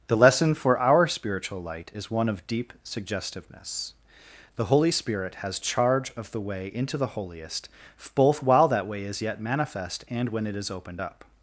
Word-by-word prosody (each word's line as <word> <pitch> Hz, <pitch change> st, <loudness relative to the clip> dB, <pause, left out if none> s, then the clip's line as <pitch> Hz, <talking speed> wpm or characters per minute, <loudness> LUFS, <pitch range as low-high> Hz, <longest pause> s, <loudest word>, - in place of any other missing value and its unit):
The 115 Hz, -, +3 dB
lesson 130 Hz, +6 st, +8 dB
for 125 Hz, -4 st, +3 dB
our 140 Hz, +7 st, +7 dB
spiritual 100 Hz, -, -4 dB
light 80 Hz, -1 st, -10 dB
is 105 Hz, -1 st, -9 dB
one 115 Hz, 0 st, +1 dB
of 100 Hz, -5 st, -6 dB
deep 120 Hz, +1 st, -4 dB
suggestiveness. -, -, -7 dB, 0.6 s
The -, -, -1 dB
Holy 150 Hz, +5 st, +5 dB
Spirit 105 Hz, -, -1 dB
has 95 Hz, -1 st, -3 dB
charge 125 Hz, +5 st, +1 dB
of 115 Hz, -3 st, -10 dB
the 115 Hz, -, -5 dB
way 100 Hz, -2 st, -7 dB
into 130 Hz, +6 st, -3 dB
the 135 Hz, -3 st, -1 dB
Holiest; 85 Hz, -7 st, -8 dB, 0.5 s
both 145 Hz, +2 st, +5 dB
while 130 Hz, +5 st, +7 dB
that 125 Hz, -6 st, 0 dB
way 105 Hz, -1 st, -7 dB
is 100 Hz, 0 st, -6 dB
yet 110 Hz, -1 st, -4 dB
manifest 115 Hz, -, -3 dB
and 120 Hz, 0 st, -3 dB
when 110 Hz, -1 st, -3 dB
it 105 Hz, -1 st, -6 dB
is 100 Hz, 0 st, -4 dB
opened 90 Hz, -2 st, -9 dB
up. -, -, -8 dB
115 Hz, 185 wpm, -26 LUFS, 100-130 Hz, 0.6 s, lesson